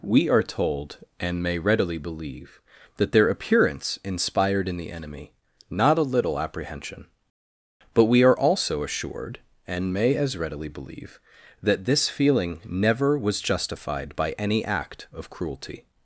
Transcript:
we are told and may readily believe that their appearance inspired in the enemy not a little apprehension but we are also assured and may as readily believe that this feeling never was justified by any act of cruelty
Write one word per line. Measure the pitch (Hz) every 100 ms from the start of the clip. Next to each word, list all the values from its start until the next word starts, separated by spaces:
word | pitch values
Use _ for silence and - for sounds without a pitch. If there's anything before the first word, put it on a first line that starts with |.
we | 101 120 175
are | 117
told | 110 - 87 71 73 - - _
and | 87 87
may | 87 87
readily | 87 110 90 82
believe | 80 80 78 65 65 - _ - - -
that | 101
their | 113 95
appearance | - - 233 117 69 - -
inspired | 98 92 - - 98 101 92
in | 87
the | 85
enemy | 82 78 71 - _ _ _ -
not | 87 123 160
a | 143
little | 127 92 73
apprehension | 78 - 78 73 - - - _ _ _ _ _ _ _ _
but | -
we | 113 123
are | 127
also | - 143 190 - 76
assured | 73 - 71 57 60 - _ _ -
and | 90 92
may | 95 120
as | 143 139 92
readily | 80 71 76
believe | 73 67 - - - _ - - _
that | 101 95
this | 98 143 -
feeling | - 143 127 87 82
never | - 90 107 117 139
was | 147 107 101
justified | - 95 - - - 71 71
by | - 80 -
any | 104 110
act | - 95 - - -
of | 82 -
cruelty | - 85 67 - - _ _